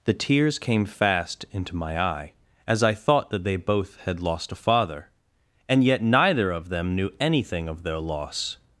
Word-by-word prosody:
The 110 - +3
tears 145 +4 +2
came 110 -7 0
fast 95 -4 0
into 90 -2 -7
my 80 -1 -4
eye, 80 -5 -3 0.3
as 115 0 +1
I 110 -2 +5
thought 140 +7 +2
that 105 -4 -4
they 95 0 -1
both 100 +1 -2
had 90 -2 -4
lost 85 -1 -4
a - - -8
father, 110 -11 0 0.6
and 130 0 +6
yet 130 -1 +4
neither 115 - +4
of 85 0 -7
them 90 0 -3
knew 95 +1 -2
anything 130 - 0
of 80 +1 -10
their 80 -2 -4
loss! 75 -2 -5
95 Hz, 185 wpm, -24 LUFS, 85-115 Hz, 0.6 s, and